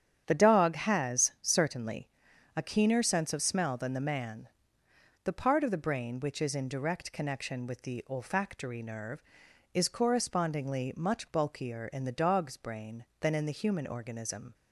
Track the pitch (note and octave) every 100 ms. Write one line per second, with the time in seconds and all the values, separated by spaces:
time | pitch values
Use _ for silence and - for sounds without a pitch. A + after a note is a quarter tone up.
0 | _ _ - D3+ G#3+ G#3+ E3+ D#3 G3+ G3
1 | B2+ B2+ - - - - D3 B2+ A2 -
2 | - _ _ _ _ - - G#3+ G#3+ A#3
3 | A#3 F3 D#3+ D3 - F#3+ E3 B2 B2+ C3
4 | D3 C#3+ A#2 A2 B2 _ _ _ _ _
5 | _ _ - - B3 D4+ C#4 F3+ D#3 C3+
6 | A#2+ B2 C#3+ - D3+ C#3 C3 C3+ D3 F3
7 | - - D3 C3+ - B2+ B2 B2 - A#2+
8 | - C3 - F#3+ G3 - C3 A#2+ A2+ A2
9 | G#2+ C#3 _ - - - _ F3+ E3+ -
10 | A#3+ A#3+ - F3+ E3+ D3+ C3+ C3+ B2+ -
11 | E3+ A3+ - D#3+ D3+ - B2+ A2+ A2+ C3+
12 | C3 B2 E3 F#3+ D3 - A#2 A2 A2 A2+
13 | - _ D#3 D#3 D3+ - G#3+ F#3 C3+ A#2+
14 | A2+ A#2 A2+ G2+ B2 - _